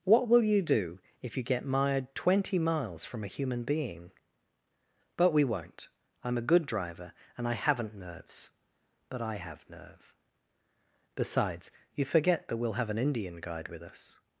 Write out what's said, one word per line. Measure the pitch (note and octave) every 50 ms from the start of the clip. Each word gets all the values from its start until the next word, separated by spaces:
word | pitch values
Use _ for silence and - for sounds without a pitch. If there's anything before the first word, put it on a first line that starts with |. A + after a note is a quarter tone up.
| _
"What | F3+ G#3+ B3+ B3+
will | G#3+ A#3 A#3+ A3
you | G#3+ G#3 G3+
do | E3+ C#3+ C#3 A2 F#2 E2 F2 - _ _ _ _
if | - A#2+ -
you | C3 A#2+
get | - B2+ B2 -
mired | C#3 C3 C3+ C#3 C#3 C#3 C3+ C3 - _
twenty | - - F3+ F#3+ G3+ F#3+ - G3+
miles | F3 D#3+ E3 E3 D#3 B2+ G2 E2+ E2 -
from | - - A2 G#2+
a |
human | F#2+ - - C#3 C3 B2 A#2+ A#2+
being?" | A#2+ D3 D#3+ C#3+ G#2 E2+ E2+ F2 F2+ _ _ _ _ _ _ _ _ _ _ _ _ _ _ _ _ _ _ _ _ _
"But | - F3 F3+
we | D3+ D3+ C#3+
won't. | B2 G#2+ F2 E2 F2 _ - - - _ _ _ _ _ _ -
I'm | B2 B2
a | B2
good | A#2+ A#2+ E3 F3+ D#3
driver | - A#2 G2+ F2+ E2+ E2+ F2+ F2 E2+ - _ - - _
and | - A#2+
I | A#2 A#2+
haven't | G2+ - D#3 C#3 A#2+ A#2 G#2+ A2
nerves | G2+ F#2 F2 E2+ E2 - - - - - - _ _ _ _ _ _ _ _ _ _ _ _
but | - A#2+
I | A#2 A2 G#2+
have | G2+ F2 E2+ D#2 D#2 - -
nerve. | E2+ E2 E2 E2 F2 F2 - - _ _ _ _ _ _ _ _ _ _ _ _ _ _ _ _ _ _ _ _ _
Besides, | - A#2+ - - C3 A2 F#2+ E2+ E2+ - - _ - _ _ _
you | - C#3
forget | - - D#3+ D3 F3 F3 - -
that | - A#2+
we'll | A2+ A#2+ A2+ G2+
have | A#2 A#2 G#2
an | G#2+
Indian | A2 B2 D3 C#3 A#2 G2+ F2+ E2+ E2
guide | - F2 E2 E2 E2
with | E2+ E2+ D#2+ E2+
us." | E2+ - - - - - _ _ _ _ _